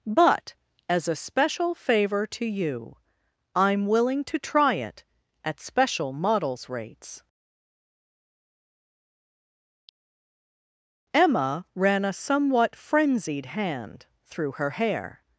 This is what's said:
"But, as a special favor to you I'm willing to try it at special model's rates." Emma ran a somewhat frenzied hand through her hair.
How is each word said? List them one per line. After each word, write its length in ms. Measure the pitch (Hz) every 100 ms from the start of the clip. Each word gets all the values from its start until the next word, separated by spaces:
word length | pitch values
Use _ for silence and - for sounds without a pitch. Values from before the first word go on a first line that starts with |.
"But, 500 | - 226 339 - - - _ _ -
as 180 | 175 170
a 80 |
special 600 | 156 - - 294 - 349
favor 500 | 339 - 220 202 202 214
to 180 | -
you 520 | 233 196 165 120 113 - _ _ _ _ _
I'm 300 | 180 196 202
willing 380 | 202 220 247 269
to 140 | 277 302
try 360 | - 294 285
it 280 | 175 107 - _ _ _ _
at 160 | 160 -
special 520 | - - 262 - 139
model's 580 | 135 190 220 151 127 -
rates." 540 | 123 110 - - - _ _ _ _ _ _ _ _ _ _ _ _ _ _ _ _ _ _ _ _ _ _ _ _ _ _ - _ _ _ _ _ _ _ _ _ _ _ _
Emma 520 | 285 359 202 135 151 -
ran 300 | 185 196 196
a 100 | 196
somewhat 600 | 185 - 285 285 247 233 -
frenzied 720 | - 302 302 247 160 143 135
hand 600 | 180 196 135 101 - - _
through 280 | _ - 147
her 200 | - 143
hair. 520 | 139 226 143 92 - _